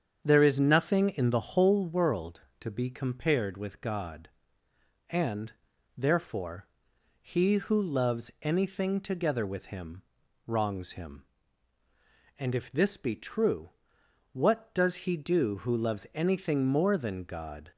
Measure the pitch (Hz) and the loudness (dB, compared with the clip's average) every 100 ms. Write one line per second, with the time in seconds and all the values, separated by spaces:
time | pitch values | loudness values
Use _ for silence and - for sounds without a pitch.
0 | _ _ 147 147 147 131 139 156 - 196 | _ _ 4 8 8 6 4 4 4 2
1 | 196 185 123 117 - - 190 202 180 175 | 2 2 2 0 0 4 4 4 0 0
2 | 165 101 82 - _ _ 117 101 123 127 | 0 0 -6 -14 _ _ -8 -4 -6 -4
3 | 131 123 160 143 101 92 101 - 113 104 | -6 -2 0 0 0 -4 -8 -6 -6 -4
4 | 87 76 80 _ _ _ _ _ _ _ | -6 -12 -18 _ _ _ _ _ _ _
5 | _ 175 143 104 110 _ _ _ _ - | _ -2 -2 -4 -8 _ _ _ _ -2
6 | 135 170 - 107 87 90 - _ _ _ | 2 2 0 -6 -6 -10 -16 _ _ _
7 | _ _ - 175 185 202 - 214 190 135 | _ _ -4 0 2 2 2 0 2 0
8 | 123 117 110 _ 151 175 196 - 190 196 | 0 0 -6 _ -2 0 0 -2 -2 -2
9 | 196 180 165 123 101 95 - 95 82 90 | -4 -2 -2 0 -2 -4 -6 -10 -10 -12
10 | _ _ _ _ - 113 107 98 87 - | _ _ _ _ -4 0 0 -4 -8 -10
11 | 80 71 _ _ _ _ _ _ _ _ | -12 -14 _ _ _ _ _ _ _ _
12 | _ _ _ _ 127 123 - 135 196 - | _ _ _ _ -4 -4 -4 0 0 0
13 | 123 107 - - 220 90 82 _ _ _ | -6 -6 -8 0 0 0 -8 _ _ _
14 | _ _ _ 127 165 220 - - 180 - | _ _ _ 0 2 2 -4 0 0 0
15 | - 170 143 175 117 101 123 120 113 107 | -4 -4 0 0 2 -2 -2 0 0 -2
16 | - 156 175 185 - 147 131 139 190 196 | -8 -2 0 0 0 0 2 2 2 0
17 | 117 92 90 85 80 76 76 | -2 -6 -8 -8 -8 -12 -14